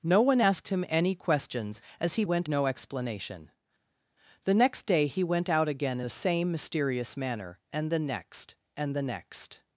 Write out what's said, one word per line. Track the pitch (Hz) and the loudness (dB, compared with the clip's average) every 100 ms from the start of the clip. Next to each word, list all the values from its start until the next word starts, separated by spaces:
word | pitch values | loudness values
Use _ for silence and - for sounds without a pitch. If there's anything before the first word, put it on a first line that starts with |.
No | 165 190 | 4 4
one | 254 254 | 6 6
asked | 202 190 - | 4 2 -2
him | 185 - | -2 0
any | 160 180 | 2 2
questions | 185 - 147 - 123 107 107 - - | 0 2 0 0 -4 -4 -8 -16 -4
as | 170 | -2
he | - | 0
went | 185 175 170 | 0 0 0
no | 147 139 | 0 0
explanation. | 131 - 135 123 104 - 90 76 _ _ _ _ _ _ _ _ _ | -2 -6 -6 -4 -6 -8 -12 -14 _ _ _ _ _ _ _ _ _
The | - | 2
next | 202 254 - | 4 4 0
day | - 165 147 | 0 2 2
he | 185 | 0
went | 175 175 175 | 0 0 2
out | 160 151 | 2 2
again | 139 135 123 | 0 -2 -2
the | 123 | -6
same | - - 170 175 | -4 -2 0 0
mysterious | 165 - 160 139 123 120 - | -4 -4 -2 0 0 -4 -6
manner, | 131 113 92 87 _ | -4 -4 -8 -14 _
and | 151 156 | -4 -2
the | 160 | -2
next | 151 107 - - - - _ - | -2 -4 -8 -20 -20 -20 _ -6
and | 147 | -4
the | 139 | -2
next. | 135 95 - - - - _ | -2 -4 -10 -18 -16 -20 _